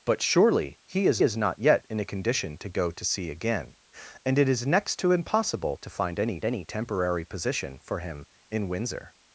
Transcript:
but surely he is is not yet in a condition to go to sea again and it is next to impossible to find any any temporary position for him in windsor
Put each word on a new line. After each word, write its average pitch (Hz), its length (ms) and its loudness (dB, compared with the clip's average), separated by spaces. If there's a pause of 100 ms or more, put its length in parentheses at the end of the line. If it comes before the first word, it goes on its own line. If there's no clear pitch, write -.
but 113 160 2
surely 160 640 4
he 190 220 0
is 113 160 4
is 110 140 4
not 104 240 0
yet 131 300 4
in 110 100 -2
a 104 60 -2
condition 95 540 -2
to 104 100 -8
go 90 220 0
to - 140 -10
sea 87 260 -4
again 82 440 -4 (500)
and 131 140 4
it 139 100 6
is 120 160 0
next 170 340 0
to 180 120 4
impossible 175 640 0
to - 120 -14
find 90 300 -2
any 101 260 -2
any 107 200 -2
temporary 90 600 -2
position 85 580 -6
for 92 180 -4
him 78 260 -8 (260)
in 107 160 -2
windsor - 480 -6 (180)